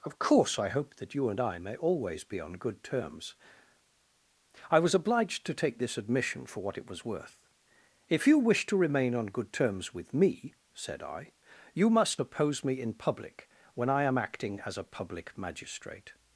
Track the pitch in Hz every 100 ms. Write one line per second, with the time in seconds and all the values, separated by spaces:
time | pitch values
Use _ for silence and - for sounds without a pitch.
0 | 151 - - 285 147 - 101 123 147 -
1 | - 143 123 101 120 87 92 120 165 175
2 | 98 80 - 98 78 90 127 - - 135
3 | 80 80 - - - - _ _ _ _
4 | _ _ _ _ _ - - 160 170 185
5 | 202 240 226 - - 151 156 - 120 -
6 | 104 127 - 127 123 - 98 - - 92
7 | 120 95 - - _ _ _ _ _ _
8 | _ 160 269 311 226 202 - 196 165 139
9 | 127 120 107 107 110 - 127 95 - 90
10 | - 139 185 - - _ _ - - 71
11 | 71 78 151 _ _ - - - 220 226
12 | 196 - 135 - 147 143 139 131 117 110
13 | - 123 - - - _ - - 123 139
14 | 139 131 107 - 107 98 - 98 95 -
15 | 101 87 - - 90 78 - - - -
16 | - - _